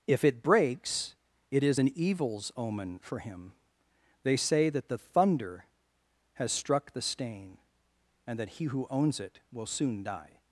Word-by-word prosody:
If 140 0 +3
it 135 -6 +4
breaks, 125 -4 +3 0.3
it 140 +1 +3
is 140 -1 +4
an 135 0 +5
evils 145 - -2
omen 105 -6 -6
for - - -8
him; 95 -4 -14 0.7
they 135 0 +4
say 155 +4 +4
that 140 -4 -4
the 125 - -3
thunder 125 - +2 0.7
has - - -2
struck 145 0 0
the 125 - -7
stain 100 -9 -5 0.7
and 120 -1 -6
that 110 -4 -5
he 165 - -6
who 135 -3 -3
owns 140 0 +1
it - - -12
will 115 -3 -9
soon 115 -9 -2
die. 100 -1 -9
130 Hz, 160 wpm, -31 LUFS, 105-145 Hz, 0.7 s, an